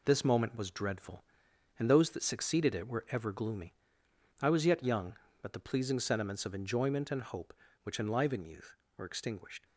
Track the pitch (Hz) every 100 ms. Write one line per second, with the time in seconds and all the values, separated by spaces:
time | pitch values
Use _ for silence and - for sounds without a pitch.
0 | - 135 139 120 113 113 95 - 101 95
1 | - 85 _ _ _ _ _ - 117 147
2 | 160 135 - 110 - 160 151 92 104 117
3 | - 123 113 98 110 104 87 _ _ _
4 | _ _ _ _ 139 160 160 165 127 110
5 | 90 - _ _ 104 - - 131 131 127
6 | - 110 101 98 104 98 95 120 135 143
7 | 143 135 - 92 - - - _ - -
8 | 107 117 143 117 82 80 - - _ -
9 | 92 - 123 107 - - _